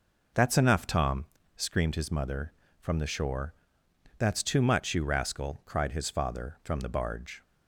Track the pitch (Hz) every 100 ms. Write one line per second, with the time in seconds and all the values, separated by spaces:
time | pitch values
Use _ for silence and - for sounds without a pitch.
0 | _ _ _ - 123 - 127 104 - 87
1 | 69 69 73 _ _ - - 95 80 78
2 | 76 78 67 67 76 _ _ _ - 82
3 | 76 - 71 65 71 _ _ _ _ _
4 | - _ 110 - - 143 127 104 - 87
5 | 71 69 65 - 71 71 - 80 71 73
6 | 73 - 65 62 62 - - 76 65 64
7 | 58 57 62 - _ _